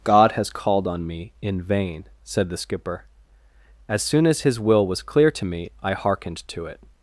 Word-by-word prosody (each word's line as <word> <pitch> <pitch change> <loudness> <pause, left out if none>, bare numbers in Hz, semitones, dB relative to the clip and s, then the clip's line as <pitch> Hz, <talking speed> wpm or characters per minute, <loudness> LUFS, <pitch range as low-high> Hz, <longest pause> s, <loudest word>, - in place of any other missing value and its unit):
"God 110 +1 +7
has 105 -2 -2
called 100 -2 0
on 85 -1 -4
me 85 +5 -10
in 95 -3 -4
vain," 95 -4 -3 0.2
said - - -2
the - - -7
skipper. - - -7 0.8
"As 105 - 0
soon 155 +2 +4
as 160 -1 +4
His 130 -5 +1
will 105 -2 +4
was 95 -1 -3
clear 150 +1 +5
to 105 - -6
me, 85 -2 -7
I 95 - -1
hearkened 100 -4 -3
to - - -8
it." - - -13
100 Hz, 195 wpm, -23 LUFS, 90-110 Hz, 0.8 s, God